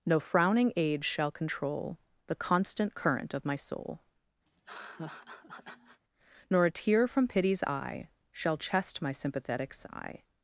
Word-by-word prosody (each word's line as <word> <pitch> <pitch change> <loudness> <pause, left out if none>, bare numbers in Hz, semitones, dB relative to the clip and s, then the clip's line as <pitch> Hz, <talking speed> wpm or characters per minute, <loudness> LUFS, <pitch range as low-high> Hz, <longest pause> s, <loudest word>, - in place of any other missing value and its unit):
No 165 -2 +4
frowning 195 - +4
age 150 -3 +1
shall 150 -1 +1
control 155 +2 -5 0.3
The - - -3
constant 195 +4 0
current 145 -6 0
of 140 - -6
my 140 0 0
soul, 140 - -9 2.5
Nor 180 -2 +6
a - - 0
tear 220 +7 +4
from 260 0 +2
pity's 190 -4 +1
eye 140 -1 -4 0.2
Shall 160 -2 -1
chest 185 +5 -2
my 140 -4 -2
sympathetic 135 -2 -5
sigh. - - -12
165 Hz, 125 wpm, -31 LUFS, 145-190 Hz, 2.5 s, Nor